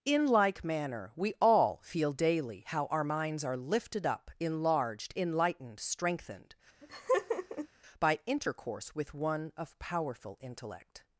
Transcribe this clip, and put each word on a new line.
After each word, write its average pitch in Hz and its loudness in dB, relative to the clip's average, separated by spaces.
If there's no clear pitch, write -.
In 294 4
like 208 4
manner 143 -4
we 202 -2
all 170 6
feel 147 0
daily 143 0
how 151 -2
our 156 0
minds 156 -2
are 131 -2
lifted 170 -4
up, 135 -2
enlarged, 156 0
enlightened, 165 0
strengthened, - -6
by 160 2
intercourse - -4
with 151 -4
one 156 -4
of - -10
powerful 139 -6
intellect. 117 -14